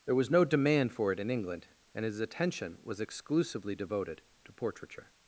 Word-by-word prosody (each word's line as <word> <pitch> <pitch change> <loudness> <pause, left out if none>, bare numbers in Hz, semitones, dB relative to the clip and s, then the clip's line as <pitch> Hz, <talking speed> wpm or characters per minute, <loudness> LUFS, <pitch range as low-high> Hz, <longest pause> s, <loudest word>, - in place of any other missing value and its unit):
There - - +3
was 130 +1 +3
no 175 +1 +8
demand 145 -5 +4
for 95 - 0
it 95 - -1
in 100 +3 -4
England, 95 -9 -3 0.3
and 110 - -4
his 110 0 -3
attention 165 - -2
was 105 - -7
exclusively 110 - -1
devoted 100 -1 -5 0.2
to - - -20
portraiture. - - -8
110 Hz, 180 wpm, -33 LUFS, 100-145 Hz, 0.3 s, no